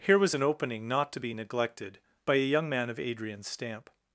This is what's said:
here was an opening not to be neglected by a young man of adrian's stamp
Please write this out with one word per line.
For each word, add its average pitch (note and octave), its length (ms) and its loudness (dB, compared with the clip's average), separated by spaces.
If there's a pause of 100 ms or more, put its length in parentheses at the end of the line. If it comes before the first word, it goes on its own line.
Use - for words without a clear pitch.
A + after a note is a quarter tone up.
here G3 140 6
was G3 160 4
an C#3 100 0
opening B2 460 -2
not C#3 240 0
to - 80 -8
be A#2 160 -6
neglected A2 680 -4 (260)
by C#3 100 4
a C3+ 100 4
young D3+ 220 2
man B2 220 -2
of A2+ 100 -8
adrian's A2 480 -6
stamp A#2 420 -10 (240)